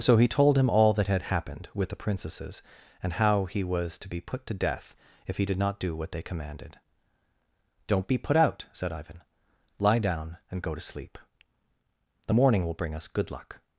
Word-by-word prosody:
So 120 Hz, -2 st, +8 dB
he 120 Hz, +2 st, +7 dB
told 145 Hz, +2 st, +5 dB
him 135 Hz, -1 st, +5 dB
all 110 Hz, -2 st, +6 dB
that 105 Hz, -1 st, +1 dB
had 95 Hz, -1 st, +1 dB
happened 90 Hz, -4 st, -4 dB
with -, -, -2 dB
the -, -, -7 dB
princesses, 95 Hz, -6 st, -4 dB, 0.4 s
and 90 Hz, -, -2 dB
how 105 Hz, -3 st, +3 dB
he 95 Hz, +1 st, -3 dB
was 85 Hz, -2 st, -2 dB
to 100 Hz, -, -10 dB
be 85 Hz, -2 st, -6 dB
put 130 Hz, +6 st, -8 dB
to 110 Hz, -, -5 dB
death 95 Hz, -, -3 dB, 0.3 s
if 95 Hz, -, -4 dB
he 100 Hz, -, +1 dB
did 95 Hz, -1 st, -2 dB
not 100 Hz, 0 st, -1 dB
do 90 Hz, -4 st, -2 dB
what 80 Hz, +2 st, -7 dB
they 85 Hz, -2 st, -5 dB
commanded. 75 Hz, -5 st, -9 dB, 1.1 s
"Don't 95 Hz, -2 st, +1 dB
be 130 Hz, -, +2 dB
put 145 Hz, +5 st, +1 dB
out," 140 Hz, -11 st, +3 dB
said 90 Hz, -2 st, -3 dB
Ivan; 80 Hz, +2 st, -11 dB, 0.6 s
"lie 105 Hz, +3 st, +5 dB
down 85 Hz, -5 st, -3 dB
and 90 Hz, 0 st, -5 dB
go 80 Hz, -3 st, -4 dB
to 80 Hz, -, -10 dB
sleep. -, -, -3 dB, 1.1 s
The -, -, +2 dB
morning 115 Hz, -6 st, +5 dB
will 85 Hz, -1 st, -3 dB
bring 80 Hz, -2 st, -4 dB
us 80 Hz, 0 st, -4 dB
good -, -, -3 dB
luck." -, -, -12 dB
95 Hz, 205 wpm, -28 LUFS, 85-110 Hz, 1.1 s, So